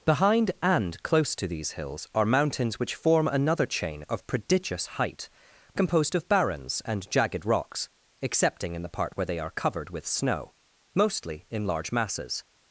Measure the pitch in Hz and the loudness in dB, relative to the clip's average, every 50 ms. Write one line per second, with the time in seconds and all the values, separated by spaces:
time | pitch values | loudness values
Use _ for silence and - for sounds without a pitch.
0 | _ - 151 127 185 202 220 233 226 190 - _ - 185 185 139 101 87 80 - | _ 2 2 4 4 4 4 4 2 0 -2 _ 2 2 2 2 2 0 -4 -6
1 | - - 165 160 151 - - - 104 82 85 78 78 - - - 76 69 71 76 | -2 2 4 4 4 2 0 -2 -2 -4 -4 -4 -4 -6 -6 -6 -6 -6 -6 -8
2 | - - - 113 107 107 123 135 151 151 - - 123 113 110 - 120 - - - | -10 -2 0 2 4 4 4 4 4 2 0 0 -2 -2 0 -2 -4 -4 -4 -2
3 | - 160 165 160 156 156 - 139 139 151 160 151 139 - - - - 82 76 73 | 2 4 4 4 4 2 2 2 2 2 2 2 0 0 0 -4 -4 -4 -6 -8
4 | 73 - 120 104 _ - - 117 - - 185 185 - - 92 87 - - - - | -6 -6 -6 -6 _ -4 -4 -4 0 2 0 2 2 -2 -4 -4 -6 -8 -2 -2
5 | 127 95 - - - - _ _ - - - - _ _ _ - 185 175 175 160 | -2 -2 -2 -10 -16 -16 _ _ -20 -20 -20 -20 _ _ _ 0 0 4 4 2
6 | 151 - - 175 - _ 202 190 156 104 82 73 65 64 - - - - 110 101 | 2 2 0 -2 0 _ 2 2 2 0 -2 -4 -6 -6 -6 -4 -2 -2 -4 -4
7 | 92 - - 139 117 110 - 87 82 107 113 90 - _ - - - - _ _ | -4 0 2 2 2 2 -2 -4 0 0 0 0 0 _ -8 -8 -8 -8 _ _
8 | _ _ _ _ - 127 - - 180 151 - - - 85 85 85 87 82 - - | _ _ _ _ -6 -2 0 2 2 2 0 -2 -6 -6 -4 -6 -6 -8 -4 -4
9 | 90 - - - 92 85 87 82 78 82 _ - - 156 - 85 73 85 87 82 | -4 -4 -2 -4 -2 -2 -2 -4 -4 -6 _ -2 -2 -2 -2 -2 -8 -6 -8 -4
10 | - - - - 139 135 101 76 62 - _ _ _ _ _ _ _ _ _ 175 | 0 0 0 2 2 0 0 -2 -4 -12 _ _ _ _ _ _ _ _ _ 0
11 | 208 214 - - - 85 78 78 - _ 117 110 104 95 85 80 78 - 120 123 | 0 2 0 -4 -6 -8 -10 -10 -10 _ -6 -4 -2 0 -2 -2 -2 -2 -2 -2
12 | 113 101 - - 67 62 - - - _ _ _ _ _ | 0 -2 -4 -6 -6 -6 -8 -8 -8 _ _ _ _ _